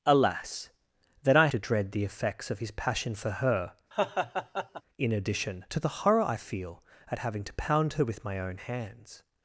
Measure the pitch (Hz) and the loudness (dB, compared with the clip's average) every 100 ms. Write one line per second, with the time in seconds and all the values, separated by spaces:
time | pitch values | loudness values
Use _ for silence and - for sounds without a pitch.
0 | - 143 107 87 - - - _ _ _ | 8 8 6 2 -8 -12 -14 _ _ _
1 | _ _ 135 143 156 110 - 110 98 104 | _ _ 6 6 6 2 0 0 0 -2
2 | 101 - 110 - - 104 113 - - 110 | -4 -2 -4 -4 -8 -6 -6 -4 -2 -2
3 | 123 104 113 95 131 104 87 - _ - | -4 -4 -6 0 2 2 -2 -12 _ -2
4 | 202 190 - - - 202 - - _ - | 0 -2 -4 -6 -6 -10 -8 -14 _ -4
5 | 123 104 98 101 - 92 - 156 151 - | -2 0 -2 -4 -4 -8 -6 -4 -2 0
6 | 202 226 190 113 - 98 90 85 _ - | 2 4 2 -4 -6 -6 -6 -12 _ -20
7 | - 117 123 107 98 - - 151 156 151 | -8 -4 -4 -4 -6 -6 0 2 2 0
8 | 120 107 104 95 92 92 - 123 104 117 | -2 -2 -6 -4 -6 -8 -8 -8 -8 -14
9 | 107 - _ _ | -20 -20 _ _